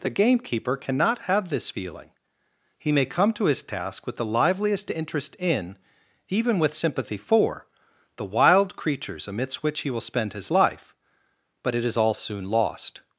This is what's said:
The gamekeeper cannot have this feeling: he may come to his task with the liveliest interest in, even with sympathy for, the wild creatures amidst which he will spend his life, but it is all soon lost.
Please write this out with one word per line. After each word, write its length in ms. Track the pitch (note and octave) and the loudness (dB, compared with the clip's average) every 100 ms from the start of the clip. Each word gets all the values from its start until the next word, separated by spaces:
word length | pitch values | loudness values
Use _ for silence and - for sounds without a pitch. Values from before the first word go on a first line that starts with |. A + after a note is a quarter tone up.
The 80 | B2+ | -2
gamekeeper 680 | A#2+ A3 B3+ - A#2 B2+ C3 | 2 4 4 2 -2 0 -2
cannot 420 | - C3 F3+ A#3+ | -2 2 2 0
have 300 | - G3 F#3 | 0 0 0
this 200 | C#3 - | -4 -4
feeling: 440 | - F#2 D#2 D2 _ _ _ _ _ _ _ | -6 -8 -10 -16 _ _ _ _ _ _ _
he 120 | D3+ | 0
may 140 | D3 | 2
come 300 | C3 - G#3 | 0 2 2
to 100 | A3 | 4
his 180 | F#3+ C3 | 2 0
task 440 | - F#2+ F2+ - - | -2 -6 -6 -6 -8
with 100 | - | -4
the 80 | |
liveliest 680 | A2+ A2+ D3 F#3+ G#3 G3+ - | 0 2 2 2 -2 -2 -4
interest 460 | D#3+ D#3 D3+ - - | -6 -4 -6 -6 -4
in, 380 | F3+ B2 F2+ G2+ _ _ _ _ _ | -2 -2 -4 -12 _ _ _ _ _
even 280 | G3+ A#3 G3+ | -2 0 2
with 160 | D#3 | 0
sympathy 440 | - D#3+ - A#2+ G#2 | 0 -2 -2 -6 -8
for, 480 | - A3+ B2+ E2+ - _ _ _ _ - | 2 4 4 -2 -12 _ _ _ _ -10
the 80 | |
wild 520 | G2+ G#2+ C#3+ F#3+ G3 - | -4 4 6 6 2 -4
creatures 520 | D#3+ C#3 - D#2+ - | -4 -4 -6 -10 -6
amidst 340 | G2+ C3 - | -4 -4 -2
which 200 | D3+ D3 | -4 -2
he 80 | C#3+ | -4
will 100 | A#2+ | -4
spend 320 | - B2+ G#2+ | -4 -2 -2
his 180 | G#2 F#2 | -6 0
life, 440 | F3+ C#3 - - _ _ _ _ _ _ _ | 4 4 0 -20 _ _ _ _ _ _ _
but 120 | C3+ | -2
it 100 | A#2+ | 0
is 140 | A#2+ A#2 | 0 2
all 160 | A2 | 2
soon 360 | A2 - G#2 F#2+ | 0 -6 -6 0
lost. 520 | A2+ G2 D#2+ - - _ | 2 2 -2 -14 -16 _